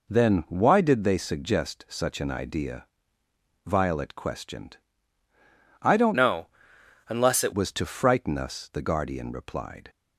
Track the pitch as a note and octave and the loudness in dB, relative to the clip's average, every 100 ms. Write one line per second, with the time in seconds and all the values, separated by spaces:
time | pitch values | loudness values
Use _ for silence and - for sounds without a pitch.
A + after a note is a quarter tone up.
0 | _ G#2 A#2 F#2+ - F2+ A#2 G3 D#3 B2+ | _ 2 4 4 0 2 4 4 4 2
1 | G2 F#2 - D#2 C2+ F#2+ C#2+ - - - | 2 0 -2 -6 0 -2 -2 -12 -16 -6
2 | D#2 - C#2 B1+ C2 D#2 C2+ B1 - _ | -6 -4 -6 -6 -4 -4 -4 -8 -16 _
3 | _ _ _ _ _ _ - G2 F#2 D#2 | _ _ _ _ _ _ -2 0 2 0
4 | C2+ - - A#1+ - A1 - - _ _ | -6 -6 -8 -8 -12 -14 -14 -20 _ _
5 | _ _ _ _ _ _ _ _ B2 G#3 | _ _ _ _ _ _ _ _ 2 4
6 | A#3 F#3+ B2+ E2+ - _ _ - - _ | 4 4 2 2 -8 _ _ -20 -20 _
7 | - A2+ B2+ B2 - G2 F#2+ - F2 - | -8 2 2 2 -2 -2 -2 -4 -6 0
8 | B2+ B2+ - C#2+ C2 - - D#2 C#2 D#2+ | 2 2 0 -4 -4 -10 -10 -8 -2 -2
9 | C#2 C2 A#1+ A#1+ - D2 G1+ G1+ - _ | -2 -8 -8 -10 -10 -10 -10 -16 -20 _
10 | _ | _